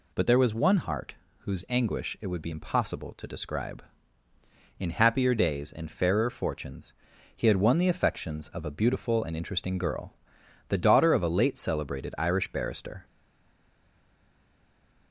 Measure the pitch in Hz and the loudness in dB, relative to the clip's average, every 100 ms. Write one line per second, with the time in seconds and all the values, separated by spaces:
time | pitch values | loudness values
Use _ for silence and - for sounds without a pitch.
0 | _ - 92 127 127 107 156 202 - 71 | _ 0 4 4 4 4 4 4 2 -4
1 | - - _ _ - 95 - 123 117 69 | -6 -18 _ _ -4 -4 0 -2 0 -2
2 | - - 95 87 82 80 - 123 110 73 | -4 -8 -6 -4 -4 -8 -2 -2 -2 -6
3 | 71 - - - - 73 53 50 - _ | -8 -12 -10 -8 -4 -4 -6 -10 -18 _
4 | _ _ _ _ _ _ _ _ 87 80 | _ _ _ _ _ _ _ _ -6 2
5 | 117 123 127 120 85 71 73 - 82 - | 2 4 0 2 0 0 -6 -8 -10 0
6 | 90 104 120 - 85 - 67 73 - _ | 2 2 0 -2 -4 -4 -10 -12 -16 _
7 | _ - - _ 113 98 104 160 180 170 | _ -20 -20 _ 4 6 4 4 2 2
8 | 90 - 85 78 - 85 80 76 113 95 | -2 -2 -6 -6 -6 -6 -6 0 0 2
9 | - 113 80 80 90 95 95 92 85 - | -2 -2 -2 -6 -6 -6 -4 -2 -2 -4
10 | - _ _ _ - _ _ 95 104 120 | -8 _ _ _ -20 _ _ 2 6 6
11 | 165 131 85 87 131 - - 78 71 67 | 6 2 2 2 2 0 -2 -2 -2 -6
12 | 67 - 82 95 - 71 58 - - 92 | -6 -2 0 0 -2 -4 -4 -6 -10 -12
13 | - _ _ _ _ _ _ _ _ _ | -16 _ _ _ _ _ _ _ _ _
14 | _ _ _ _ _ _ _ _ _ _ | _ _ _ _ _ _ _ _ _ _
15 | _ | _